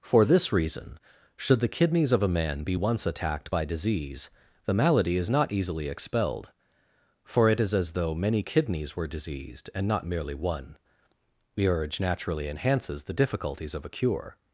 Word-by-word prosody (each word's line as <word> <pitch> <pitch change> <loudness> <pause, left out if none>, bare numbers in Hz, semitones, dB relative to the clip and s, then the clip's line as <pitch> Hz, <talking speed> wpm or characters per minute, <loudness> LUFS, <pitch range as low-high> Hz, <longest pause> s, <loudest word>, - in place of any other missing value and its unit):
For 115 -3 +6
this 180 - +5
reason, 80 -6 -1 0.4
should 135 -3 +4
the 120 - +2
kidneys 165 -1 +3
of 120 - +5
a 100 - +4
man 80 -5 -1
be 90 +4 -1
once 105 +4 +1
attacked 75 -2 -3
by 85 -4 0
disease, 80 -3 -2 0.4
the - - +1
malady 85 +1 +4
is 90 +4 -1
not 145 -2 +3
easily 90 -7 -2
expelled. 70 - -2 0.7
For 115 -2 +4
it 110 +2 +3
is 105 -2 +2
as 90 -5 +1
though 85 -2 -1
many 105 +6 +1
kidneys 90 - -1
were 85 -2 -3
diseased 70 -5 -7
and 100 +1 -2
not 105 -5 0
merely 85 -5 -4
one; 75 -4 -5 0.8
the 100 - +2
urge 80 -5 0
naturally 90 -5 -2
enhances 75 - -1
the - - -7
difficulties - - -1
of - - -7
a - - -9
cure. - - -2
90 Hz, 175 wpm, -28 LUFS, 75-110 Hz, 0.8 s, For